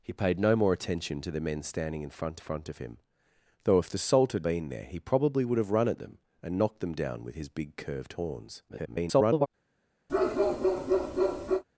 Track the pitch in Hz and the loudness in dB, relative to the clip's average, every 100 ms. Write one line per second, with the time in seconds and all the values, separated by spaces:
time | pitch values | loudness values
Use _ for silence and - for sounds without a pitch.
0 | - - 98 90 107 113 101 90 - 87 | -10 0 0 4 4 6 4 2 0 -4
1 | - 73 87 78 78 76 73 - 80 78 | -4 -6 -4 -4 -2 -4 -6 -6 -4 -6
2 | 73 - 80 78 - 78 76 76 58 57 | -8 -6 -8 -8 -8 -6 -6 -10 -12 -12
3 | _ _ _ _ _ _ - 92 - - | _ _ _ _ _ _ 4 6 4 -4
4 | - 135 131 101 82 85 76 60 64 85 | 4 4 4 0 -2 -2 -4 -8 -10 -12
5 | - 135 147 135 120 120 98 110 117 82 | 0 2 2 0 0 0 2 2 2 0
6 | - - _ _ 80 92 107 _ 87 76 | -8 -16 _ _ -4 2 2 _ -6 -2
7 | 71 58 60 73 71 - 73 - - 69 | -4 -4 -8 -10 -8 -6 -8 -8 -6 -6
8 | 64 - 85 62 55 - _ - 76 85 | -6 -6 -6 -6 -12 -18 _ -12 -6 -4
9 | 85 139 160 160 143 _ _ _ _ _ | 2 4 4 4 0 _ _ _ _ _
10 | _ 339 359 - 403 - 370 - - 185 | _ 0 0 2 0 2 0 0 0 0
11 | - - - - - 381 - | 0 0 0 0 -2 -2 -2